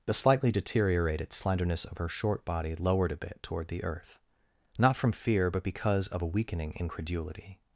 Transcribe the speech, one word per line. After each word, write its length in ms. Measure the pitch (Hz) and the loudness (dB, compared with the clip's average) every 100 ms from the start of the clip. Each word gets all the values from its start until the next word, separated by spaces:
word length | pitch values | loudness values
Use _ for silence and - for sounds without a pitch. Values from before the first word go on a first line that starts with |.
| - | 2
The 60 | |
slightly 360 | 107 131 135 123 | 4 6 4 4
deteriorated 800 | 101 - 117 101 87 82 78 - | 2 0 2 4 2 2 -2 -4
slenderness 540 | - 98 92 87 85 | -4 0 2 2 0
of 140 | - - | -4 -6
her 100 | 85 | -6
short 340 | - 107 101 | -2 -2 -2
body 320 | - 85 80 | -2 -4 -4
lowered 360 | 82 92 95 90 | 0 2 4 2
a 60 | 78 | -2
bit 220 | - - | -8 -10
toward 240 | - 87 82 | -8 -6 -6
the 160 | 87 | -6
earth, 340 | 90 80 - - _ _ _ _ _ - | -4 -6 -12 -20 _ _ _ _ _ 2
not 160 | 127 | 2
from 160 | 135 123 | 4 0
fear 400 | - - 104 90 | 0 0 2 2
but 120 | 90 | 0
because 440 | 95 - 110 98 92 | -4 -2 2 2 0
of 160 | 87 | -2
a 40 | 85 | -2
weakening 460 | 98 110 85 78 - | -2 -2 -4 -4 -4
incredulity. 840 | 85 - 82 85 78 - - 92 _ | -6 -4 -4 -4 -6 -10 -14 -20 _